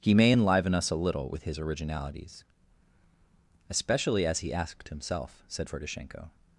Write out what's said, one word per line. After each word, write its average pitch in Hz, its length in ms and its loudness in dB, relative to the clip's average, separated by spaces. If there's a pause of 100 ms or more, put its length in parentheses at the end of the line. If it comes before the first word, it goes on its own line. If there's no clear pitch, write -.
He 104 140 6
may 113 160 8
enliven 95 440 4
us 87 160 0
a 82 60 0
little 80 320 -2
with - 140 -8
his 78 180 -8
originalities." 76 840 -8 (1200)
"Especially 110 580 0
as 80 140 0
he 69 140 -6
asked - 340 -6
himself," 76 600 -8
said - 200 -8
Ferdishenko. - 680 -12 (280)